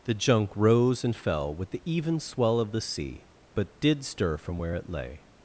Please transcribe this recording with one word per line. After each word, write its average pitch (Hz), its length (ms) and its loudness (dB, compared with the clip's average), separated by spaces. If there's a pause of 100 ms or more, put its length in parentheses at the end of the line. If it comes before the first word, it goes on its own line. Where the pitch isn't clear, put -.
The 120 80 0
junk 107 420 2
rose 117 480 6
and 120 120 0
fell 76 380 -2
with 90 180 -6
the - 120 -8
even 165 360 -2
swell 117 400 0
of 107 120 -2
the 113 100 -2
sea, - 460 -8 (280)
but - 260 -4
did 147 240 2
stir 82 320 -2
from 87 220 -8
where 85 180 -4
it 85 160 -8
lay. 69 360 -10 (200)